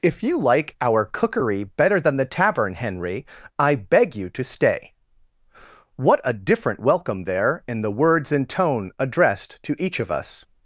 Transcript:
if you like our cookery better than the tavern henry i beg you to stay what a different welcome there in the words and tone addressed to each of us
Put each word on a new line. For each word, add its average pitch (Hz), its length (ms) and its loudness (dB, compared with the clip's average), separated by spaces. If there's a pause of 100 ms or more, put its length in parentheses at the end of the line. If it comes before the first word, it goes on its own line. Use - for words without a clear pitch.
if - 200 0
you 311 160 -2
like 147 420 2
our 110 240 2
cookery 113 580 -2
better 175 360 2
than 143 180 2
the 135 80 0
tavern 139 480 0
henry 92 500 -6 (360)
i 147 160 4
beg 165 400 2
you 95 160 -8
to - 120 -6
stay - 500 -2 (1000)
what 175 280 2
a 127 100 0
different 113 460 -2
welcome 117 460 0
there 101 420 0
in 117 160 -4
the 107 80 -2
words 156 400 0
and 143 180 0
tone 127 480 -2
addressed 131 640 -2
to 147 160 -4
each - 220 -4
of 110 100 -4
us - 360 -6 (200)